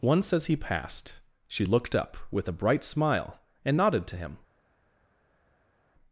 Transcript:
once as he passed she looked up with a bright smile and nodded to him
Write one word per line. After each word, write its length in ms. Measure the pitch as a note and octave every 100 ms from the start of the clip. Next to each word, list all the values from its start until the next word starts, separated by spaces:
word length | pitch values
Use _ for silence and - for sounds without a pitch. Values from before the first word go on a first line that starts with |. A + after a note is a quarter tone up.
once 320 | A#2 E3+ G3+
as 140 | E3+ -
he 80 |
passed 580 | D3+ - E2+ - - - - _ _ _
she 160 | -
looked 320 | F#2 A#2 -
up 220 | A2 - - -
with 160 | G2+ F#2+
a 100 | E2+
bright 280 | G#2 D3 -
smile 520 | D3 D3+ G#2+ - - _ _ C3+
and 120 | D3+
nodded 300 | G#3 B2 F2
to 100 |
him 220 | F#2+ D#2 D2 _ _ _ _ _ _ _ _ _ _ _ _ _ _ _ _ _